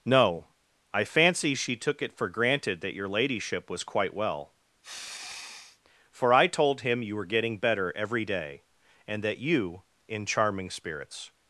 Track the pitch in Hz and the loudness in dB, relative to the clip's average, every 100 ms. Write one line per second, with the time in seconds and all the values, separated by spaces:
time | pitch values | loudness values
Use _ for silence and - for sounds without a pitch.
0 | - 131 107 85 - _ _ _ _ 101 | 6 6 6 2 -10 _ _ _ _ -2
1 | 104 156 170 175 160 131 - 117 - 143 | 2 6 6 4 -2 -2 -4 -2 -2 -2
2 | 127 - 104 90 120 143 - 87 98 87 | -6 -4 -4 0 2 2 0 -4 -6 -6
3 | 98 104 139 113 - 90 - 90 - 107 | -2 0 0 -2 -4 -6 -4 -8 -2 0
4 | 98 98 104 76 73 _ _ _ - - | 0 -2 -2 -4 -8 _ _ _ -18 -14
5 | - - - - - - - _ _ _ | -14 -14 -14 -14 -16 -18 -20 _ _ _
6 | _ - 123 127 175 - 143 131 131 120 | _ 0 6 6 6 4 2 2 0 -2
7 | 110 107 90 113 113 107 117 104 90 85 | -2 -6 0 0 0 0 0 0 -2 -4
8 | 104 117 104 95 76 71 _ _ _ _ | -4 -2 -2 -4 -4 -12 _ _ _ _
9 | - 107 104 101 135 160 92 90 _ _ | -8 -4 -4 -4 0 0 0 -8 _ _
10 | - 107 101 - 107 98 92 - 90 76 | -10 -8 -2 0 0 0 -8 -10 -10 -10
11 | - - - _ | -12 -14 -16 _